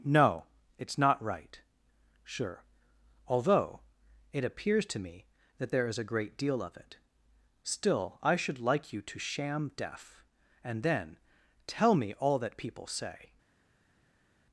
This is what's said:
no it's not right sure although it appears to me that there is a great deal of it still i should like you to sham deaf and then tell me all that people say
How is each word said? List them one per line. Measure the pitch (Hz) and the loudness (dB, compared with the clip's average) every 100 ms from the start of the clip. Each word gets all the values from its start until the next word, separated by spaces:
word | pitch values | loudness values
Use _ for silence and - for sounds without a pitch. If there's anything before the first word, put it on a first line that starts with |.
no | 143 151 131 82 - _ _ - | 6 8 6 4 -10 _ _ -14
it's | 123 - | -8 2
not | 139 131 | 4 4
right | 110 87 - - _ _ _ _ _ _ | -2 -6 -10 -20 _ _ _ _ _ _
sure | - - 104 87 _ _ _ _ _ _ - | -14 -6 -6 -6 _ _ _ _ _ _ -2
although | 123 135 190 82 - - _ _ - _ | 0 4 4 2 -8 -20 _ _ -20 _
it | 147 | -4
appears | 120 - 208 214 208 | -4 -2 0 0 0
to | 110 | -6
me | 90 87 _ _ _ _ | -8 -14 _ _ _ _
that | 123 | -2
there | 135 120 | 0 0
is | 113 | -2
a | |
great | 107 113 107 - | -2 -2 -2 -4
deal | 143 131 | -2 -2
of | 87 - | -6 -12
it | - - _ _ _ _ _ _ | -20 -20 _ _ _ _ _ _
still | - - 208 131 90 - | -10 0 2 2 0 0
i | 147 170 | 2 2
should | - 135 | 0 -2
like | 117 143 - | 2 0 0
you | 104 | -10
to | - - | -8 -10
sham | - - 143 147 143 - | -6 -4 -4 -4 -4 -6
deaf | 90 - - - _ _ _ _ | -8 -10 -20 -20 _ _ _ _
and | 123 113 | -8 -2
then | 156 139 80 87 _ _ _ _ - | 0 0 -2 -14 _ _ _ _ -14
tell | - 226 185 | 2 4 4
me | 101 | 2
all | - 139 139 | -2 0 0
that | 113 - | -2 -6
people | 120 - 90 | -10 -10 -10
say | - 104 - - _ _ _ _ _ _ _ _ _ _ _ _ | -8 -8 -12 -20 _ _ _ _ _ _ _ _ _ _ _ _